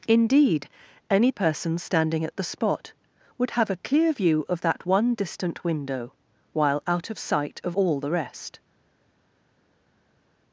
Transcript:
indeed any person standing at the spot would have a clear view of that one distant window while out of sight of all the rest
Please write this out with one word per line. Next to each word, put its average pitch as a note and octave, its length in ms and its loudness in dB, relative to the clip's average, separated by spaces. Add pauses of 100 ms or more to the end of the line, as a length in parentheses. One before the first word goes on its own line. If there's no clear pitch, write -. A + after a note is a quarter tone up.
indeed A#3 600 4 (420)
any A3 220 4
person E3 460 -2
standing D#3+ 460 0
at - 120 -6
the F#3+ 80 -6
spot - 500 -4 (440)
would - 140 -2
have A#3 180 0
a F#3 80 -2
clear D#4+ 360 0
view D#3+ 340 2
of F3 140 -4
that - 240 -2
one G#3+ 280 2
distant F3+ 500 -4
window C#3 500 -4 (400)
while D3 320 2
out F3 240 -2
of - 80 -6
sight - 460 -4
of F3 120 -4
all F3 260 0
the C#3+ 120 -4
rest - 480 -6 (1900)